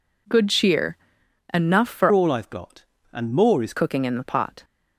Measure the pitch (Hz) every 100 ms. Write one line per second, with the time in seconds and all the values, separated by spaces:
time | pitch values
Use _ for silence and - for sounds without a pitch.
0 | _ _ _ 233 202 - 202 160 - -
1 | _ _ _ _ - 170 165 190 240 -
2 | 185 202 175 123 - 98 - - _ _
3 | _ - 117 131 226 165 110 - 165 139
4 | 131 123 - 135 - - _ _ _